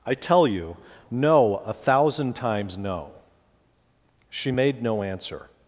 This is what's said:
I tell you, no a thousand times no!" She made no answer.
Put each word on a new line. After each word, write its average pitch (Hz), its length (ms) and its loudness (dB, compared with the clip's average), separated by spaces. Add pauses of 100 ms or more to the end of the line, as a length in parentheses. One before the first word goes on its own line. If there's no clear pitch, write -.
I 127 100 -2
tell 175 320 4
you, 85 300 -4 (320)
no 127 560 4
a 110 80 -6
thousand 135 640 0
times 104 420 -4
no!" 92 340 -6 (1160)
She - 220 -6
made 127 340 0
no 110 200 -2
answer. 95 460 -10 (180)